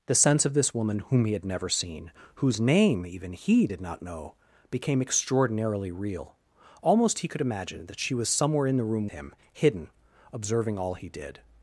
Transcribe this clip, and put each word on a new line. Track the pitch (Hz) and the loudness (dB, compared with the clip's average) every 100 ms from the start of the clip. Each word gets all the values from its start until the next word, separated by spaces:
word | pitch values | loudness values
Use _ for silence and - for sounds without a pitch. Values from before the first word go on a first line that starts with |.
| - | 2
The | |
sense | 131 147 147 | 4 6 4
of | 147 | 4
this | 143 131 | 2 0
woman | 117 110 104 | 0 -2 -2
whom | - 127 | 2 2
he | 107 | 4
had | 104 | 0
never | 95 92 90 | -4 -4 -2
seen, | - 90 78 85 - - | -2 -4 -10 -14 -20 -20
whose | - 139 110 | 0 0 2
name | 117 175 214 104 | 4 6 4 2
even | 90 90 90 | -4 -10 -10
he | 90 - 240 | -6 2 4
did | 175 90 | 4 -2
not | 87 82 | -6 -8
know, | 87 80 76 _ _ _ _ | -8 -10 -10 _ _ _ _
became | 127 - 131 | -4 0 0
extraordinarily | 131 - - 131 127 110 110 104 95 | 2 -2 2 2 2 0 -2 -2 -4
real. | 87 101 87 78 _ _ _ - - | -6 -6 -6 -10 _ _ _ -20 -4
Almost | 156 214 226 - | 2 4 4 0
he | 165 | -6
could | - | -2
imagine | 131 101 92 - 92 | -2 -2 -6 -10 -12
that | - | -8
she | - | -4
was | 123 110 | -2 0
somewhere | - 147 151 135 | 2 2 2 2
in | 135 | 2
the | |
room | 110 110 104 | 2 0 -2
him, | 76 69 - _ | -8 -14 -16 _
hidden, | - 151 98 78 _ _ _ - | 2 2 2 -12 _ _ _ -14
observing | 113 101 117 110 101 | -10 -2 -2 0 -2
all | 92 | -4
he | 92 87 | -4 -10
did. | - 71 69 _ _ | -12 -12 -14 _ _